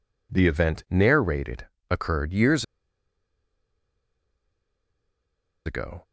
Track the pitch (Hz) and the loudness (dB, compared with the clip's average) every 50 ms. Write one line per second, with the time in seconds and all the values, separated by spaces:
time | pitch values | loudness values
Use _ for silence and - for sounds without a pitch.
0 | _ _ _ _ _ _ - 95 92 87 78 82 85 80 76 - - _ 90 92 | _ _ _ _ _ _ 2 4 4 4 4 2 0 0 0 -4 -8 _ 0 2
1 | 98 117 147 151 113 82 73 71 69 - 64 - - _ _ _ _ _ 90 - | 4 4 4 2 0 0 -4 -4 -6 -8 -10 -14 -14 _ _ _ _ _ -6 -4
2 | - - 82 73 73 78 92 101 113 131 160 143 113 _ _ _ _ _ _ _ | -2 -4 -4 -4 -4 -4 0 2 2 2 2 0 -4 _ _ _ _ _ _ _
3 | _ _ _ _ _ _ _ _ _ _ _ _ _ _ _ _ _ _ _ _ | _ _ _ _ _ _ _ _ _ _ _ _ _ _ _ _ _ _ _ _
4 | _ _ _ _ _ _ _ _ _ _ _ _ _ _ _ _ _ _ _ _ | _ _ _ _ _ _ _ _ _ _ _ _ _ _ _ _ _ _ _ _
5 | _ _ _ _ _ _ _ _ _ _ _ _ _ 80 69 62 - - - 90 | _ _ _ _ _ _ _ _ _ _ _ _ _ -10 -8 -8 -8 -8 -12 -18
6 | _ _ | _ _